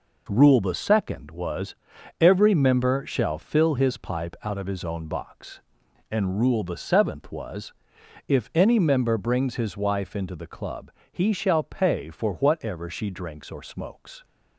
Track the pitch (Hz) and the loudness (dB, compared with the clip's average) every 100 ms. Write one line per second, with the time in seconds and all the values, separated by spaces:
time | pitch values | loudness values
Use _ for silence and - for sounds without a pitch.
0 | _ _ - 104 143 131 95 87 - 214 | _ _ -4 6 8 8 2 -4 2 2
1 | - 78 73 82 85 78 98 - _ - | 2 -10 -10 -6 -4 -4 -6 -10 _ -20
2 | - _ 165 185 214 180 135 127 127 135 | -20 _ 4 6 4 4 4 2 0 -2
3 | 139 - 98 78 - 151 160 131 135 - | -4 -2 -2 -2 -2 0 2 2 0 -2
4 | - 85 85 - 107 98 95 92 85 82 | -6 -4 -4 -6 -6 -4 -4 -4 -4 -6
5 | 80 82 - - - - _ _ _ _ | -4 -6 -6 -20 -20 -20 _ _ _ _
6 | _ 110 95 95 127 117 92 87 - 185 | _ -2 0 0 2 0 -2 -6 0 2
7 | 180 78 - 78 62 92 - _ _ _ | 2 -4 -10 -10 -8 -10 -12 _ _ _
8 | - - - 135 - 160 208 240 160 131 | -20 -20 0 0 2 2 4 4 4 2
9 | 117 113 101 123 135 120 110 101 101 101 | 2 0 0 0 0 -2 -4 -2 -2 0
10 | 98 101 90 82 82 - 92 58 - _ | -4 -4 -6 -6 -10 -8 -8 -8 -12 _
11 | _ - 202 202 196 160 147 - 185 95 | _ -2 0 2 2 0 -2 0 0 0
12 | 76 - 110 90 143 165 113 85 87 - | -4 -4 -4 2 2 2 -4 -6 -8 -6
13 | 104 92 85 76 - 76 - - - - | -6 -4 -8 -8 -12 -14 -12 -10 -10 -12
14 | - - _ _ _ | -20 -20 _ _ _